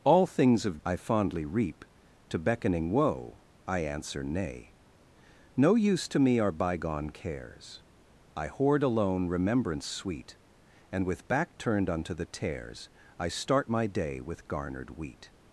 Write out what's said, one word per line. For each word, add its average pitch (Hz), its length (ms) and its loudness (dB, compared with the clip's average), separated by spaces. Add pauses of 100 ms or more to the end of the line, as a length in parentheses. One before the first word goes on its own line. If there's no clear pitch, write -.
All 175 220 8
things 120 400 4
of 82 200 -2
I 90 120 0
fondly 92 480 0
reap, 85 400 -2 (460)
To 90 100 -2
beckoning 85 500 0
woe 80 540 -2 (240)
I 92 120 -2
answer 73 440 -6
Nay. 73 500 -6 (840)
No 165 200 6
use 202 320 2
to - 100 0
me 127 220 6
are 101 100 4
bygone 80 600 -2
cares. - 760 -12 (500)
I 76 140 -6
hoard 139 340 2
alone 98 460 2
remembrance 90 580 0
sweet, - 520 -8 (520)
And 95 160 -2
with - 220 -4
back 147 280 -2
turned 101 320 0
unto 82 260 -4
the 82 100 -4
tares 60 640 -8 (280)
I 87 120 -2
start 139 400 0
my 113 180 0
day 80 340 -4
with 80 280 -10
garnered 69 420 -8
wheat. 65 400 -12 (220)